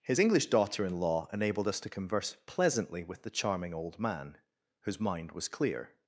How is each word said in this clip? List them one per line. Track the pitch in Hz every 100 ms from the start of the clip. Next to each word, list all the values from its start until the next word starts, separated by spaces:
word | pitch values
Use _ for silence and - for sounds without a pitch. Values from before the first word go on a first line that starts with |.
His | - 131
English | 220 185 -
daughter | 113 101 -
in | 98 90
law | 87 82 -
enabled | 104 104 101 101
us | -
to | -
converse | - 92 104 - - -
pleasantly | - 180 123 92 85
with | 87 90
the | 113
charming | - 107 95 87
old | 82 82 -
man, | 113 80 71 73 _ _ _ _
whose | - 98
mind | 107 85 82
was | 78 -
clear. | - 135 64 - _